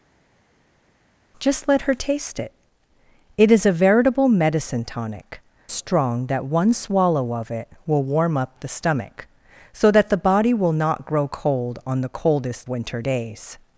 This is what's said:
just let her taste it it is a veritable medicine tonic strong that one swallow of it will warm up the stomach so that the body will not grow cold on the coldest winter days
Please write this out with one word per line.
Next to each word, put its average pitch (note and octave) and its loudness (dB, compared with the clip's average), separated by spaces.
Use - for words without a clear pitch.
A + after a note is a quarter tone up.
just - 0
let C#4 4
her C4+ 0
taste - -4
it - -10
it G#3+ 6
is G#3+ 4
a G3 6
veritable A#3 4
medicine D#3 0
tonic A2 -10
strong B2+ -2
that C3 -4
one E3+ 2
swallow E3+ 0
of A#2 -6
it A#2 -6
will D3 0
warm D#3 0
up C3 -4
the C3+ -10
stomach - -4
so - 4
that G#3 4
the G3 2
body G#3 2
will F#3 0
not D#3 -2
grow D3 -2
cold B2 -4
on C3 -2
the C3 -6
coldest C3 -2
winter B2 -6
days A#2 -6